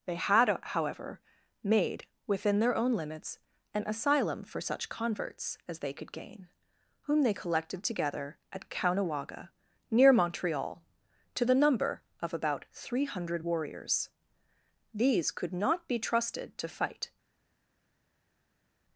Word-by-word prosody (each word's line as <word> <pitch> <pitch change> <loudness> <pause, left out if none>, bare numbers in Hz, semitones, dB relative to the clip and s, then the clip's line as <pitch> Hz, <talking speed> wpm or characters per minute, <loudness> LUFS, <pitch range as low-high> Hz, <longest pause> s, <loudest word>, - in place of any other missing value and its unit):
They 175 - -3
had, 205 +7 +5
however, - - -4 0.4
made 215 -2 +2 0.2
within 205 0 +2
their 240 +2 +3
own 245 +2 +2
limits 155 -6 -5 0.3
an 210 0 -1
asylum 225 +8 +1
for - - -7
such - - -3
converts 225 -2 -3
as 170 -2 -7
they 140 -2 -4
could - - -12
gain, 190 -5 -12 0.5
whom 295 +1 +2
they 235 -5 +4
collected 170 0 -2
together 145 - -2
at 190 - -10
Caughnawaga, 180 -5 -1 0.4
near 260 +3 +9
Montreal, 175 - +1 0.5
to 245 - +2
the 255 +1 +5
number 280 -2 +3 0.2
of - - -4
about - - -1
three 260 +3 -2
hundred 170 - -4
warriors. 165 -3 -1 0.8
These 220 - +3
could 180 +1 -5
not 325 - +1
be 240 -2 0
trusted 235 - -1
to - - -3
fight - - -4
205 Hz, 125 wpm, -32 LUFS, 170-240 Hz, 0.8 s, near